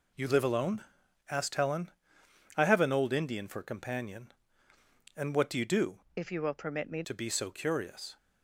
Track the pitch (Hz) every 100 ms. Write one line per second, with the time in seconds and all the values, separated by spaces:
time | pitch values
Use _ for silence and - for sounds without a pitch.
0 | _ - 131 139 127 117 151 214 - _
1 | _ _ - 143 - - 139 156 175 _
2 | _ _ _ _ _ - 156 208 151 135
3 | 131 135 151 107 101 107 - 107 123 123
4 | 113 98 123 - _ _ _ _ _ _
5 | - - 143 147 143 131 113 202 139 -
6 | _ - 170 175 151 143 156 147 - 160
7 | 165 107 113 - 101 - 151 156 87 -
8 | - - _ _